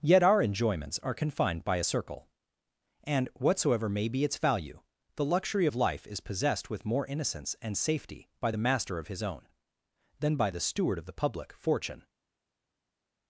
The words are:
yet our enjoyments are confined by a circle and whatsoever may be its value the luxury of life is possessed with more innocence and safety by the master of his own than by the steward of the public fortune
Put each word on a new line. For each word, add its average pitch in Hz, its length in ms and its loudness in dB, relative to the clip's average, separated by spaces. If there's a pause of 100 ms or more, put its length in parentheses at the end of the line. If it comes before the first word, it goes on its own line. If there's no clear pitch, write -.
yet 170 220 8
our 202 180 6
enjoyments 98 640 0
are 131 100 -2
confined 113 500 0
by 92 140 0
a 85 60 0
circle - 480 -4 (720)
and 135 320 0
whatsoever 123 540 2
may 104 180 0
be 127 160 0
its 143 140 -2
value 98 460 -2 (340)
the 147 80 0
luxury 180 420 0
of 127 100 2
life 110 320 0
is 104 140 -8
possessed 104 480 -2
with 101 160 -6
more 113 220 0
innocence 139 560 -6
and 107 120 -4
safety - 540 -4 (100)
by 113 120 0
the 107 100 0
master 120 400 0
of 80 80 -8
his 95 160 -6
own 90 240 -6 (720)
than 151 160 0
by 117 160 2
the 87 80 -6
steward 123 400 0
of 78 80 -10
the - 60 -12
public - 400 -4
fortune - 520 -2 (1300)